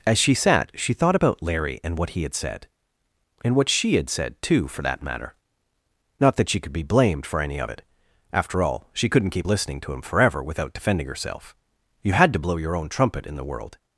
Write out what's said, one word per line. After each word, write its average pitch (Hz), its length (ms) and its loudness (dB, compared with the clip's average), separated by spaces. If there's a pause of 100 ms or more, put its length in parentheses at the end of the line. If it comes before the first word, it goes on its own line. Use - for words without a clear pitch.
As 110 120 4
she - 160 4
sat 123 400 4
she - 200 -4
thought 175 220 2
about 170 280 2
Larry 80 420 -2
and 82 140 -2
what 85 120 0
he 90 120 -4
had 71 120 -4
said. - 340 -8 (760)
And 123 120 2
what 135 140 4
she 220 260 2
had 73 140 0
said, 62 320 -4
too, 107 260 2
for - 140 -10
that 65 200 -2
matter 64 320 -8 (880)
not 135 140 6
that - 140 0
she 95 100 -2
could 73 140 -10
be 82 100 -2
blamed 92 420 2
for 80 140 -4
any 71 180 -4
of 58 140 -6
it. - 140 -12 (500)
After 92 300 0
all, 65 320 -2
she - 120 -2
couldn't 95 300 2
keep 87 100 -4
listening 85 360 -2
to - 120 -10
him 65 80 -8
forever 92 440 2
without 76 280 -6
defending 85 360 -2
herself; - 480 -10 (480)
you 101 80 2
had 147 220 6
to 92 40 0
blow 85 180 0
your 82 200 -2
own 78 120 -4
trumpet 110 380 -2
in 78 80 -10
the 69 100 -8
world. 65 340 -10 (200)